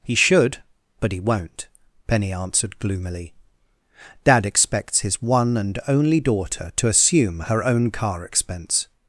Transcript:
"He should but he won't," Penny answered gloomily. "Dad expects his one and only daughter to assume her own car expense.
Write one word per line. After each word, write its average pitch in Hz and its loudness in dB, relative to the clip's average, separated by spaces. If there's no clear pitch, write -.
"He 120 -4
should 135 2
but 104 -2
he 92 -6
won't," 95 -4
Penny 101 0
answered 92 -4
gloomily. 90 -6
"Dad 120 4
expects - -2
his - -4
one 120 2
and 98 -4
only 147 2
daughter 110 -2
to 117 0
assume 104 2
her 110 0
own 120 2
car 95 -4
expense. - -6